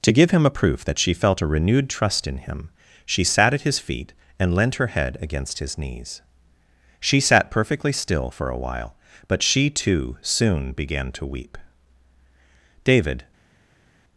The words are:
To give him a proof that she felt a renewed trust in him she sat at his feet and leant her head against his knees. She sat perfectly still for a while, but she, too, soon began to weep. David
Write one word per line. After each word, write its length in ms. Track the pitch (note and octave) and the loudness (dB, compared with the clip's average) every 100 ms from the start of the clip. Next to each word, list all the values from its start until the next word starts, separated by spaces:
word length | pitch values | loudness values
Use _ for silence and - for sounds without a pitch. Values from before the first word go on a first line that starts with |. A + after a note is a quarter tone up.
To 80 | - | 4
give 200 | A#2 E3+ | 6 6
him 140 | F3 | 6
a 60 | C#3+ | 2
proof 340 | - F#2 B1+ - | 2 0 0 -4
that 140 | D2 | -2
she 140 | - | -2
felt 280 | E2+ G#2 F#2+ | 2 2 2
a 40 | D#2 | 0
renewed 440 | D#2 F2 C3 C#3 | 0 2 2 0
trust 360 | - G#2 - - | -4 -2 -2 -6
in 120 | C2+ | -10
him 320 | - D2 D2+ _ _ _ - | -10 -12 -12 _ _ _ -6
she 180 | - | -2
sat 300 | F2+ - A2 | 0 4 4
at 80 | C#3 | 2
his 180 | D3+ C3 | -2 -4
feet 340 | - A#1+ - _ _ - | -6 -8 -10 _ _ -2
and 180 | F#2 F2 | 0 2
leant 200 | A#2 - | 0 0
her 120 | B2 | -4
head 300 | - C2+ C#2 | -2 -4 -6
against 380 | D2+ D2 C#2 - | -6 -6 -6 -8
his 220 | C#2+ - | -8 -8
knees. 420 | C#2 A#1+ - - _ _ _ _ _ _ _ _ | -8 -10 -14 -18 _ _ _ _ _ _ _ _
She 200 | - C#3 | 0 2
sat 300 | - A2 - | 6 4 4
perfectly 420 | A2 A2 D3 D3 | -2 -2 -2 -2
still 380 | C3+ - D#2 B1 | -4 -2 -2 -2
for 220 | - C2 | -6 -6
a 80 | B1 | -6
while, 380 | B1+ B1 A#1 - _ - - | -6 -8 -10 -14 _ -20 -4
but 160 | - | -2
she, 260 | - C3+ C#3+ | 2 2 0
too, 460 | D3 - E2+ B1 B1+ | 0 0 0 0 -8
soon 500 | - - A2+ D#2+ C2+ | -6 2 2 2 -2
began 400 | C2 C#2+ D2 C2 | -6 -4 -4 -6
to 140 | - C#2 | -8 -8
weep. 300 | C2 A#1+ - - _ _ _ _ _ _ _ _ _ _ _ | -8 -12 -18 -20 _ _ _ _ _ _ _ _ _ _ _
David 440 | - B2+ D2+ B1+ - _ _ _ _ _ _ _ _ | 4 4 4 -6 -10 _ _ _ _ _ _ _ _